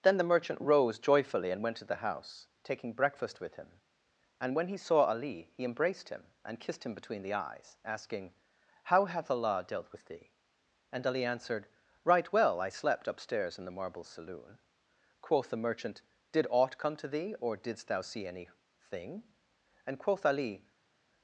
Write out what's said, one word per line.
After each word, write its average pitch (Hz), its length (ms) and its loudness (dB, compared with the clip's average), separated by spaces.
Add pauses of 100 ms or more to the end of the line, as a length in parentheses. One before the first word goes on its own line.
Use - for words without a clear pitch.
Then 190 140 6
the 180 60 4
merchant 170 360 2
rose 135 400 6
joyfully 131 520 4
and 95 100 -2
went 113 160 -2
to - 80 -14
the - 120 -2
house, - 500 -6 (160)
taking 123 300 -6
breakfast 123 460 -2
with 87 160 -8
him; - 260 -16 (580)
and, 127 160 -2
when 170 120 0
he 196 100 -6
saw 156 280 6
Ali, 110 460 -4
he - 120 -8
embraced 139 460 -2
him - 140 -10 (200)
and 110 160 -8
kissed - 280 -8
him 113 80 -6
between 104 260 -8
the 98 140 -4
eyes, 80 500 -8
asking, 107 480 -6 (520)
"How 190 200 6
hath 175 240 -6
Allah 110 380 0
dealt 92 240 -6
with - 140 -16
thee?"; - 260 -16 (600)
and 127 140 -6
Ali 131 180 0
answered, 117 440 -4 (360)
"Right 175 300 6
well, 160 260 6
I 95 100 0
slept - 380 0
upstairs 101 520 -4
in 92 60 -10
the 90 120 -10
marble 90 260 -6
saloon." 82 540 -14 (640)
Quoth 139 300 0
the 120 60 -2
merchant, 113 440 -4 (300)
"Did - 180 2
aught 127 300 4
come 151 160 -2
to 147 120 -10
thee 160 320 -6
or 117 160 -2
didst 104 320 -8
thou 98 140 -2
see 101 240 -8
any 90 240 -10 (140)
thing?" 104 600 -12 (640)
and 135 140 -6
quoth 196 260 -2
Ali 139 400 0 (580)